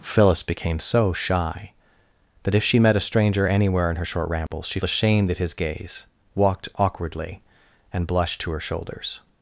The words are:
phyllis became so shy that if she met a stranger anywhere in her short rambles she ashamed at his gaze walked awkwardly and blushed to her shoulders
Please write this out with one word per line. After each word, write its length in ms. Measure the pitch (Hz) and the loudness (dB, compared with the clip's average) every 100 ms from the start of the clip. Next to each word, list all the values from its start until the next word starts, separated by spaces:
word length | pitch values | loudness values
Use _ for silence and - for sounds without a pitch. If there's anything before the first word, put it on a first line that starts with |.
phyllis 420 | - - 98 87 | 0 4 6 4
became 360 | - 87 85 80 | -2 -4 -4 -2
so 340 | - 120 104 | 0 2 2
shy 580 | 85 - 92 82 - 98 _ _ _ _ _ _ _ | -2 -2 -2 -2 -6 -16 _ _ _ _ _ _ _
that 120 | - | 0
if 80 | 101 | 0
she 160 | - 120 | 4 4
met 180 | 113 104 | 6 4
a 40 | |
stranger 460 | - 113 107 98 98 | 2 2 2 2 2
anywhere 420 | 98 101 92 87 | 2 2 2 0
in 80 | 82 | -2
her 80 | |
short 240 | 85 87 82 | -4 -4 -4
rambles 360 | 82 78 78 | -4 -4 -8
she 140 | - 95 | -6 -4
ashamed 460 | - - 110 107 95 | -2 0 2 4 2
at 100 | 87 | 0
his 140 | 87 | -4
gaze 520 | - 80 73 - - - _ _ | -4 -6 -6 -8 -10 -10 _ _
walked 340 | - 98 92 - - | 2 2 2 -10 0
awkwardly 640 | 98 - 82 80 82 92 _ _ _ _ _ | 0 0 -8 -6 -10 -12 _ _ _ _ _
and 160 | 92 85 | -4 0
blushed 340 | 90 85 - | 0 0 -4
to 100 | - | -6
her 100 | 78 | -6
shoulders 580 | - 85 - - - - _ _ | -6 -6 -8 -10 -12 -12 _ _